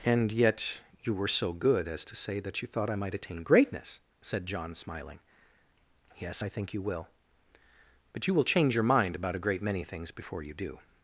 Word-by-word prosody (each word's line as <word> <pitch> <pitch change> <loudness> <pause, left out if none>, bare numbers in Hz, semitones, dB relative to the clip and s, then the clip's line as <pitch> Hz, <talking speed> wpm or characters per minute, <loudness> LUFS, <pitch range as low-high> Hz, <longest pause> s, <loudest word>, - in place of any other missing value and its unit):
"And 120 -2 +4
yet 110 -1 +3 0.2
you 115 - 0
were 100 0 -2
so 100 -4 +2
good 85 -1 +3
as 80 -2 -5
to - - -8
say 100 -1 -1
that 100 -1 -4
you 125 - -7
thought 115 -2 -2
I 110 - -1
might 100 -1 -4
attain 90 -4 -7
greatness," - - +5 0.2
said 90 - -2
John, 85 -4 -5
smiling. 85 - -6 1.0
"Yes, - - -2
I - - -3
think 100 -3 -7
you 105 - -3
will. 85 -5 -5 1.0
But - - -4
you 190 - +3
will 165 - +5
change 145 -9 +5
your 115 - +3
mind 110 -8 +4
about 90 +1 -3
a 95 - -7
great 95 -2 +1
many 100 -4 -2
things 80 0 -9
before - - -9
you 75 0 -11
do." - - -8
100 Hz, 205 wpm, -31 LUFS, 90-115 Hz, 1.0 s, greatness